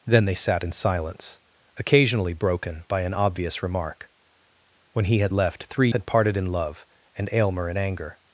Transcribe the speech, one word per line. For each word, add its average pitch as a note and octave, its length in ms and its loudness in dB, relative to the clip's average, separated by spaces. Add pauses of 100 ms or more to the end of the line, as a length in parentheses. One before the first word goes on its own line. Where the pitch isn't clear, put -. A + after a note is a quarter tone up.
Then A2 200 6
they F#2+ 80 0
sat F2 300 2
in F2 80 -4
silence, - 680 -2 (380)
occasionally A#2 560 2
broken E2+ 540 -2
by F#2+ 140 -2
an F2+ 120 -4
obvious F#2 480 -2
remark. F2+ 480 -6 (840)
When A2 120 0
he G#2+ 140 4
had G2 140 0
left G2 340 0
three B2+ 260 0
had B2 140 -2
parted G#2+ 300 2
in F#2 160 -2
love, E2 340 -6 (300)
and G2+ 160 -4
Aylmer F#2+ 360 0
in F2 80 -6
anger. F#2 420 -6 (160)